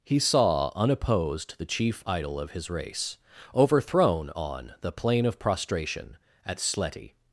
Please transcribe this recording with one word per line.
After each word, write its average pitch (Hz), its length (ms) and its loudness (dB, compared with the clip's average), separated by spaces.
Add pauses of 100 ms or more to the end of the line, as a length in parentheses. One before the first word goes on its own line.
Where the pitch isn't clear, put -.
He 143 160 0
saw, 82 560 4
unopposed, 95 800 0
the 85 80 -6
chief 113 400 -2
idol 73 340 -4
of 76 120 -6
his 85 200 -8
race, - 460 -6 (380)
overthrown 131 760 4
on 69 500 -6
"the 90 100 -4
Plain 120 340 0
of 117 140 0
Prostration," - 800 -4 (280)
at 92 140 -6
Sletty. 104 540 -4 (200)